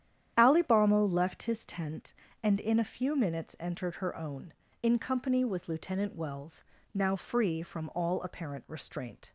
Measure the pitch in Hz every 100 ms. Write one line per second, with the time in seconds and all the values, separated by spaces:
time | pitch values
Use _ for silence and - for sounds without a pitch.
0 | _ _ _ - 240 320 - 220 208 208
1 | 208 175 180 - - 226 - - 160 156
2 | - _ - _ 214 202 - 226 220 -
3 | 262 302 190 165 - - 175 170 180 -
4 | 185 - 156 139 160 - _ _ 233 240
5 | - 254 262 254 254 180 - 160 - 190
6 | 202 170 156 139 151 - _ _ _ 190
7 | 190 196 - 240 208 160 165 160 156 175
8 | 170 180 175 - 156 143 - 156 - 165
9 | 123 - -